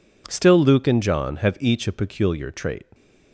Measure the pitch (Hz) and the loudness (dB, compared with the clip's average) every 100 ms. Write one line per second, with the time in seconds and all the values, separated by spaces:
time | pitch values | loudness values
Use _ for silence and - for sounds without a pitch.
0 | _ _ - - 180 180 135 135 139 120 | _ _ -14 0 4 6 4 4 2 0
1 | 104 80 65 76 104 - 127 117 - - | 0 -2 -4 -2 -4 -2 -2 -2 -4 -6
2 | 101 - 98 82 65 - 92 - - _ | -8 -2 -2 -2 -8 -8 -8 -8 -14 _
3 | _ _ _ | _ _ _